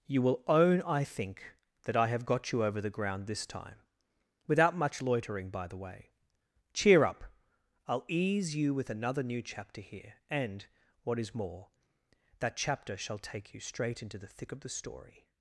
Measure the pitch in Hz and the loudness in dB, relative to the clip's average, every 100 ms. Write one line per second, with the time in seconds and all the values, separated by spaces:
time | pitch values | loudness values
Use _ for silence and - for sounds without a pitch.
0 | - 139 127 131 - 160 175 180 170 147 | 0 2 4 2 4 6 8 6 2 0
1 | 143 - 98 95 - _ _ _ - 113 | 0 -4 -6 -8 -18 _ _ _ 0 2
2 | 113 120 120 123 - 123 107 104 101 101 | 2 0 0 -2 0 0 0 0 -4 -4
3 | 101 95 98 104 - 87 - - _ _ | -4 -4 -6 -6 -6 -10 -12 -18 _ _
4 | _ _ _ _ - 151 165 175 147 - | _ _ _ _ 0 4 4 4 -2 0
5 | 127 120 - 101 92 98 90 92 95 95 | 0 0 0 -8 -6 -8 -8 -10 -12 -14
6 | - _ _ _ _ _ _ - 208 175 | -20 _ _ _ _ _ _ 4 8 10
7 | 110 - - _ _ _ _ _ - 127 | 8 0 -16 _ _ _ _ _ -2 -2
8 | - 165 185 202 180 151 143 139 131 107 | 0 0 0 0 -2 -2 0 0 -4 -4
9 | 120 143 127 120 113 - 101 - 98 101 | -2 -2 -4 -6 -6 -12 -12 -14 -14 -16
10 | 110 - _ 147 120 98 - _ _ _ | -16 -20 _ -4 -4 -8 -14 _ _ _
11 | - 117 110 117 95 87 98 _ _ _ | -4 -4 -4 -6 -8 -8 -18 _ _ _
12 | _ _ _ _ 117 - - 139 - 98 | _ _ _ _ -6 -2 -4 -4 -6 -8
13 | - 107 - 107 - 107 - - 120 120 | -8 -8 -8 -12 -12 -14 -12 -4 -4 -4
14 | 107 104 95 - - 135 131 - - 64 | -10 -12 -14 -14 -12 -12 -10 -10 -10 -14
15 | - - _ _ | -18 -20 _ _